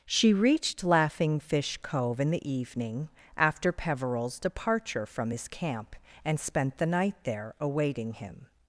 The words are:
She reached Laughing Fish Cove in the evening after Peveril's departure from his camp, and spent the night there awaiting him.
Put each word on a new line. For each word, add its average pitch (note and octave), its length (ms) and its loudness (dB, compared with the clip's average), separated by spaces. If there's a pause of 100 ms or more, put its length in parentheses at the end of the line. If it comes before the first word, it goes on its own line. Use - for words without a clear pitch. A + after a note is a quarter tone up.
She - 280 4
reached A#3+ 500 2
Laughing D#3 560 4
Fish - 420 -2
Cove B2 380 -2
in C#3+ 120 2
the E3+ 180 -2
evening B2 600 -4 (280)
after D#3+ 340 2
Peveril's B2 680 -2
departure F#3+ 680 -2
from A2+ 260 -4
his A#2 180 -6
camp, A#2 480 -6 (280)
and D3+ 160 0
spent C3+ 380 -2
the E3 80 0
night F3+ 380 0
there A2 360 -6
awaiting C#3+ 540 0
him. G#2+ 340 -12 (220)